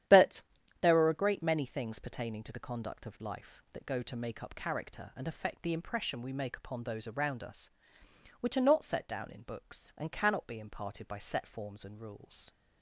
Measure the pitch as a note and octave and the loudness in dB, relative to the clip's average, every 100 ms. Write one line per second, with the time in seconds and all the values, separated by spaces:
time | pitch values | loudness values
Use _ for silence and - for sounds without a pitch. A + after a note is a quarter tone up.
0 | _ F#3+ - - - _ _ _ E3+ E3 | _ 10 10 2 -2 _ _ _ 6 8
1 | D#3+ D#3+ G3+ G3+ E3 D#3+ C3+ C#3+ A2+ A2 | 6 4 0 0 0 0 0 -4 -6 -6
2 | - - A#2 G#2+ A2 A#2+ - A#2+ A2 - | -8 -6 -4 -4 -8 -8 -8 -6 -6 -8
3 | A2 - A2 F#2+ - - _ - - B2+ | -12 -8 -8 -8 -10 -20 _ -14 -4 -4
4 | A#2+ A#2+ A#2 - A#2 - E3+ C#3 - - | -2 -4 -4 -6 -10 -6 -4 -4 -4 -10
5 | F#2 - C#3 - - - E3+ E3 - A#3 | -10 -8 -8 -4 -8 -4 -2 -2 -2 -4
6 | - B2 B2+ C3+ C3 - - B2 A#2+ A2+ | -4 -6 -6 -4 -4 -6 -8 -6 -4 -4
7 | A2+ A#2+ D3 B2 - - - _ _ - | -4 -2 -2 -2 -8 -12 -14 _ _ -20
8 | - - - - A#3+ C4+ B3+ D#4 - - | -20 -20 -20 -4 0 4 6 6 4 -4
9 | - G2+ - A2+ A2 A2 _ - - - | -2 -6 -6 -12 -10 -10 _ -6 -6 -8
10 | D#3 - G#3 G3+ - A2+ G#2+ - G2+ - | -8 0 0 0 -6 -10 -10 -8 -8 -8
11 | - G2+ - C3+ - - G#2 G2+ G2 G#2 | -10 -4 -2 -2 -4 -10 -10 -10 -12 -12
12 | A2 G#2 - - - _ _ _ | -14 -14 -10 -8 -8 _ _ _